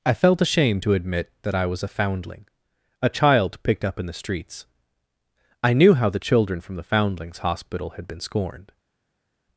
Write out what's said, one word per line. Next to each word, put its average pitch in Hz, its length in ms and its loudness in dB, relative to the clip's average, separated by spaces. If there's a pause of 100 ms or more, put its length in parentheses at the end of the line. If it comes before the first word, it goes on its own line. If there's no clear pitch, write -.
I 120 120 0
felt 180 260 4
ashamed 120 420 2
to 104 100 2
admit 90 360 -2 (120)
that 101 120 -4
I 92 120 0
was 90 180 -4
a 98 40 -6
foundling, 95 600 -6 (540)
a 127 80 0
child 131 540 2
picked 113 200 0
up 98 160 -6
in 92 60 -6
the 85 80 -10
streets! - 520 -10 (960)
I 120 120 2
knew 170 200 8
how 120 160 2
the 95 100 -2
children 95 420 0
from 95 140 -12
the 82 80 -10
Foundlings' 95 560 -2
Hospital 87 500 -6
had 92 180 -14
been 80 140 -12
scorned. - 500 -6 (840)